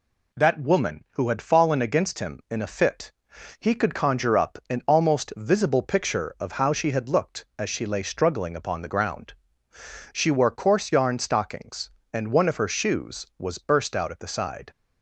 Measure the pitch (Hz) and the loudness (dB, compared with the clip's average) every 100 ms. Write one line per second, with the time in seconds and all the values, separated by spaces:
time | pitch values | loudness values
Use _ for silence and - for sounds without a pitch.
0 | _ _ _ - 151 165 131 175 98 76 | _ _ _ 2 2 2 2 4 2 -4
1 | _ - 123 113 - 165 165 143 120 143 | _ -2 -2 -2 4 4 6 2 2 0
2 | 190 - 87 67 _ 113 104 - 160 - | 0 -4 -8 -8 _ -6 -6 2 2 2
3 | - _ _ - - - 214 233 196 - | -20 _ _ -20 -20 -4 -2 2 0 2
4 | 147 127 123 104 80 - _ 123 - 156 | 0 2 4 4 2 -4 _ -4 2 4
5 | 165 147 - - 110 208 185 131 - 196 | 4 0 -2 -10 0 2 4 0 2 -2
6 | - 101 78 - 95 - 139 151 156 131 | 0 -4 -4 -6 -8 0 0 2 0 -2
7 | 120 147 127 - - - 104 - 110 104 | 0 -2 -2 -16 -18 -8 -6 -4 -4 -4
8 | 95 - 160 131 87 82 95 85 82 98 | -4 0 0 0 -6 -6 -6 -6 -4 -2
9 | 104 71 - - _ _ _ - - - | -2 -6 -16 -20 _ _ _ -20 -18 -18
10 | - - 160 135 120 - 190 202 - 143 | -12 -2 0 4 2 2 2 2 2 2
11 | 127 123 - 113 104 - - - - _ | 2 -2 0 0 0 -10 -14 -14 -14 _
12 | _ 113 110 139 180 - 104 - 214 117 | _ -6 0 2 2 0 -2 -2 -2 -2
13 | 58 - - _ 92 87 - 147 - 101 | -4 -14 -16 _ -8 -6 0 0 0 -4
14 | 80 85 - - 87 - - _ _ _ | -6 -8 -10 -6 -6 -8 -16 _ _ _